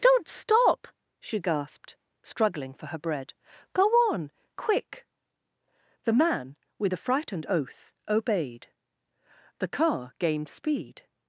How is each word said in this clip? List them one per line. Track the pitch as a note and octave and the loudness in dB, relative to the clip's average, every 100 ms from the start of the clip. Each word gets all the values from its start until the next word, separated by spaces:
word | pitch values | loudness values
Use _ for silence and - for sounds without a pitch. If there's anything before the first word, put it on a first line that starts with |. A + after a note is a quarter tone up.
"Don't | B4+ C5 D#4+ | 6 4 2
stop!" | - - A4 G#4+ - - _ _ _ | -10 2 4 4 2 -8 _ _ _
she | - G#3+ | -6 -4
gasped, | F3 D3+ C#3+ - - - _ _ | 0 -2 -4 -12 -20 -20 _ _
struggling | - - G#3+ E3+ C3+ | -14 0 0 0 -10
for | C3+ C#3 | -12 -10
her | D#3 | -6
bread. | E3 D3 C3+ - _ - _ | -4 -4 -8 -18 _ -20 _
"Go | - G#4 A#4 A#4 | 2 4 4 4
on! | A#3 D3 _ _ | 0 -4 _ _
Quick!" | - - G4 _ - _ _ _ _ _ _ _ _ _ _ | -6 0 0 _ -20 _ _ _ _ _ _ _ _ _ _
The | - | 0
man, | A3+ E4 F#3 B2+ C#3+ _ _ | 4 4 0 -6 -16 _ _
with | G3+ | -2
a | F3 | -2
frightened | - C4+ D#4 F3 - | 0 -2 0 -6 0
oath, | F3 C3+ - _ _ - | -2 -2 -10 _ _ -2
obeyed. | G#3+ A3 G3 C3+ A#2+ - _ _ _ _ _ _ _ _ _ | -2 0 -2 -2 -10 -20 _ _ _ _ _ _ _ _ _
The | F3+ | -6
car | - D#4+ E3 B2+ _ | 0 0 0 -6 _
gained | E3+ D3+ D3+ | -2 -2 -4
speed. | - D4+ C#4 A#2+ - _ _ | -6 -4 -4 -6 -16 _ _